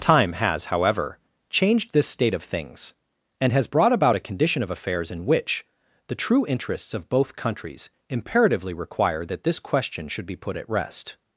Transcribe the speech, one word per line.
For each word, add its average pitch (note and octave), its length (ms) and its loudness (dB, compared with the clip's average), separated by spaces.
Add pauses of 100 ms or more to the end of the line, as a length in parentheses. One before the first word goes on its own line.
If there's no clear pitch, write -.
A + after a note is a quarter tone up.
Time A#2+ 320 4
has, E2+ 320 -2
however, F#2 540 0 (300)
changed G#3+ 440 0
this D3 140 4
state A#2 260 0
of F2 100 -4
things, - 500 -8 (460)
and B2+ 140 2
has B2+ 140 2
brought F#3+ 260 2
about D3 240 4
a G2 60 0
condition C3 420 0
of F#2 80 -4
affairs F2 420 -2
in E2+ 140 -6
which D#3 400 0 (400)
the - 80 -6
true A#3+ 320 2
interests - 480 -4
of F#2+ 160 -8
both C3+ 260 2
countries - 540 -6 (180)
imperatively A#2+ 640 2
require E2+ 540 0
that F2 180 -6
this E3 160 0
question - 480 -4
should G2 180 -8
be F2+ 100 -8
put F2+ 200 -8
at E2+ 140 -10
rest. - 480 -4 (180)